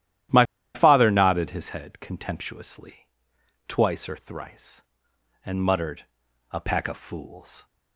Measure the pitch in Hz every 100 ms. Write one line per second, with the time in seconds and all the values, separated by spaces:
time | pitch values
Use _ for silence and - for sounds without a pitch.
0 | _ _ _ 127 123 _ _ - 160 139
1 | 113 101 95 87 82 92 - 80 73 -
2 | - 92 - 82 - 110 110 - - -
3 | _ _ _ _ _ _ - - 104 80
4 | - 80 - 80 69 - - - _ _
5 | _ _ _ _ - 95 92 92 80 73
6 | _ _ _ _ _ 85 - 90 - -
7 | - 82 69 90 - - _ _ _